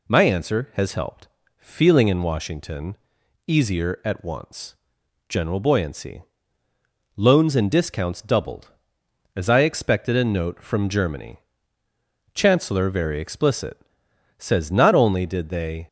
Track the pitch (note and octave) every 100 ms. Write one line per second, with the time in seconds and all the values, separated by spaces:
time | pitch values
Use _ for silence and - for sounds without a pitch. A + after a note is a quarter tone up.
0 | _ B2 C#3+ F2+ - G#2+ C3 - G2 -
1 | - _ - _ _ _ _ - E3+ D#3
2 | G#2+ F2+ F2 D#2+ - D#2 - D2+ E2 G#2
3 | _ _ _ _ - D#3 A2+ F2 F2 F#2
4 | A2 F#2+ F2 C#2+ - - - _ _ _
5 | _ _ _ - E2 F#2+ B2 C3 D#2 -
6 | - - - _ _ _ _ _ _ _
7 | _ - A2 D3 D#3+ C3+ G2+ D#3+ F3 -
8 | F2 F2+ - A2+ D2 G#1 - _ _ _
9 | _ _ _ G2 F#2 B2 D#3 - - G#2+
10 | - A#2+ A#2+ G2 E2+ - - G#2+ G2+ G2+
11 | F2 C#2+ A1 - _ _ _ _ _ _
12 | _ _ _ - G3+ F3+ - F#2+ F#2+ F#2
13 | D#2+ D2 D#2 - D3+ - C#2+ - _ _
14 | _ _ _ _ - G2 D2+ G2 C3 F3
15 | A2+ F#2 F2+ F2+ D#2 F2 D#2+ D#2+ E2